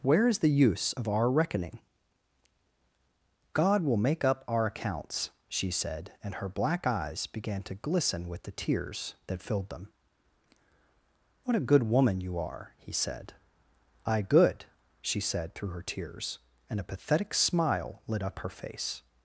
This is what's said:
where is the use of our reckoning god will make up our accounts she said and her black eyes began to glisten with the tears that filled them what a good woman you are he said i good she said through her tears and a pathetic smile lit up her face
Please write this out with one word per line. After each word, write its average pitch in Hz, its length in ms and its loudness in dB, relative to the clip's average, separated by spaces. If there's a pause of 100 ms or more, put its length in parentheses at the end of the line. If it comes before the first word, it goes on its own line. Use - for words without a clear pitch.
where 170 260 6
is 233 120 2
the 156 100 6
use 139 440 6
of 113 180 -4
our 110 200 4
reckoning 127 520 0 (1700)
god 190 300 2
will 131 140 2
make 127 260 2
up 131 240 0
our 113 180 0
accounts - 680 -6 (180)
she - 220 -2
said 78 420 -6 (100)
and 101 120 -6
her 98 120 -6
black 123 400 -2
eyes 82 400 -2
began 107 380 -6
to 95 120 -8
glisten 98 520 -2
with 87 160 -8
the 98 80 -10
tears - 640 -4 (100)
that - 160 -4
filled 101 280 -4
them 90 220 -12 (1500)
what 240 120 0
a 135 140 0
good 139 140 6
woman 110 360 4
you 90 180 -4
are 67 400 -6
he - 140 -14
said - 440 -6 (720)
i 110 160 2
good 143 440 4 (360)
she - 200 -2
said 82 340 -4
through 98 140 -6
her 87 120 -8
tears - 580 -8 (300)
and 107 80 -2
a - 140 -6
pathetic 156 420 -2
smile 120 720 0
lit 110 160 -2
up 95 180 -4
her 95 100 -6
face - 520 -10 (220)